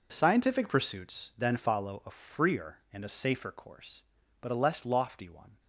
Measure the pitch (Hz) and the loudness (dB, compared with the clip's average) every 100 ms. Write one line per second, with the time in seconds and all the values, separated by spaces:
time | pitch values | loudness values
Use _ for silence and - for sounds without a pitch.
0 | _ - 160 233 254 262 220 131 - 98 | _ 4 6 6 4 0 2 0 0 -8
1 | 92 - - 113 120 120 - 104 98 101 | -12 -14 -14 -2 0 2 2 0 -2 -8
2 | - - - - 170 127 78 - _ 101 | -14 -18 -16 0 2 2 -6 -16 _ -12
3 | 101 - 135 127 98 - - - - - | -10 -4 -2 -2 -4 -12 -20 -18 -18 -18
4 | _ _ _ _ 120 120 143 160 120 123 | _ _ _ _ -6 2 2 0 0 0
5 | 123 - 90 80 123 104 | 0 -6 -16 -16 -20 -20